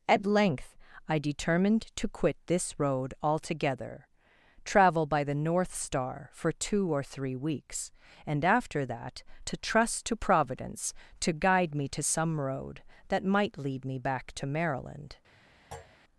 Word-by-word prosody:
At 220 Hz, -3 st, +5 dB
length 205 Hz, -8 st, +2 dB, 0.3 s
I 155 Hz, -1 st, +2 dB
determined 170 Hz, +9 st, +2 dB
to 230 Hz, -, -2 dB
quit 175 Hz, -8 st, 0 dB
this 175 Hz, 0 st, -1 dB
road 135 Hz, -2 st, 0 dB
altogether, 150 Hz, -6 st, -2 dB, 0.6 s
travel 180 Hz, -5 st, +6 dB
by 150 Hz, -1 st, +1 dB
the 145 Hz, 0 st, -3 dB
north 165 Hz, +4 st, +1 dB
star 140 Hz, 0 st, -4 dB
for 165 Hz, -, -1 dB
two 195 Hz, +1 st, 0 dB
or 140 Hz, -1 st, 0 dB
three 135 Hz, 0 st, -6 dB
weeks, 145 Hz, +1 st, -5 dB, 0.3 s
and 150 Hz, -1 st, -2 dB
after 180 Hz, -, +3 dB
that 120 Hz, -2 st, -10 dB, 0.2 s
to -, -, -5 dB
trust 225 Hz, 0 st, +2 dB
to 235 Hz, -, 0 dB
Providence 155 Hz, -, +1 dB, 0.3 s
to 180 Hz, -, +2 dB
guide 180 Hz, 0 st, +3 dB
me 145 Hz, -2 st, -2 dB
to 155 Hz, -, -5 dB
some 160 Hz, 0 st, +2 dB
road 135 Hz, -, -6 dB, 0.3 s
that 195 Hz, 0 st, 0 dB
might 200 Hz, -1 st, +2 dB
lead 135 Hz, -2 st, -6 dB
me 130 Hz, 0 st, -5 dB
back 130 Hz, -1 st, -4 dB
to -, -, -7 dB
Maryland. 150 Hz, -, -4 dB
155 Hz, 145 wpm, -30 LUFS, 140-185 Hz, 0.6 s, travel